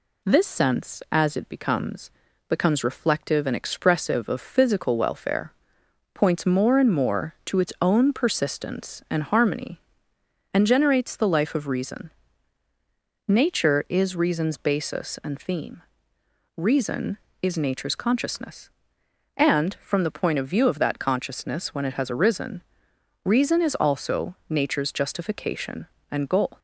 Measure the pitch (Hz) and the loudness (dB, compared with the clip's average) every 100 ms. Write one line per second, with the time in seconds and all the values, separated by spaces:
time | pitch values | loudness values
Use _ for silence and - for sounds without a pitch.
0 | _ _ - 277 403 - 135 127 - - | _ _ 4 4 4 2 2 2 -4 -16
1 | - 156 151 - - - - 110 - - | -2 2 2 0 -8 -8 -2 -2 -2 -8
2 | - _ _ _ _ 165 170 147 123 - | -16 _ _ _ _ 2 2 2 -2 -2
3 | 165 151 - 151 143 120 - - 180 175 | 0 0 0 0 0 -4 -4 0 2 2
4 | - 127 107 127 - - 262 208 - 117 | 0 -4 -2 -8 0 2 4 2 0 0
5 | - - - 53 - _ _ _ _ _ | 0 -2 -4 -4 -6 _ _ _ _ _
6 | _ - 190 175 185 185 214 269 254 156 | _ 0 2 2 2 2 4 4 4 2
7 | 123 101 165 _ - 190 180 - 180 214 | 2 0 -4 _ -2 -2 -2 0 2 4
8 | 277 - 233 - 147 - - - - - | 2 0 -2 -2 -4 -6 -8 -10 -12 -18
9 | _ 160 147 220 226 - - 170 _ _ | _ -4 0 2 2 0 -10 -14 _ _
10 | _ _ _ _ _ 196 208 254 294 262 | _ _ _ _ _ 2 4 4 4 2
11 | - - 208 160 156 151 147 127 127 - | 0 -2 2 2 0 -2 -2 -4 -4 -10
12 | 160 _ _ _ _ _ _ _ _ _ | -14 _ _ _ _ _ _ _ _ _
13 | _ _ - 208 330 - 156 143 - 180 | _ _ 0 2 2 2 2 2 0 -2
14 | 190 180 175 165 160 156 147 147 - - | 0 0 -2 0 -2 -2 -2 -2 -4 -8
15 | - - 156 139 - 180 - 175 _ _ | -8 -10 -8 -8 -6 -6 -6 -14 _ _
16 | _ _ _ _ _ - 175 285 - - | _ _ _ _ _ -4 0 2 0 -4
17 | 165 202 _ _ 185 170 143 131 - - | -4 -8 _ _ -4 -2 -2 -4 -6 -4
18 | 240 247 135 - - - - _ _ _ | -2 -2 -2 -8 -12 -18 -20 _ _ _
19 | _ _ _ - 311 156 165 - - 196 | _ _ _ 2 4 4 2 -4 -2 0
20 | 170 - 175 147 135 180 131 147 120 - | 0 0 0 0 0 2 2 2 -2 0
21 | - 127 - 131 - 143 - 143 139 127 | -2 -2 -4 -8 -6 -6 -6 -4 -4 -4
22 | 127 123 135 - - 180 _ _ _ _ | -4 0 0 0 -8 -10 _ _ _ _
23 | _ _ 185 233 277 339 330 - 151 139 | _ _ 0 2 4 2 2 2 0 0
24 | - 90 85 - _ 156 139 - 139 - | -2 -4 -4 -8 _ -2 -2 -4 -4 -4
25 | 139 - - - - - - - 165 _ | -4 -4 -8 -6 -6 -6 -8 -12 -14 _
26 | _ 143 139 190 202 - | _ -4 0 0 0 -4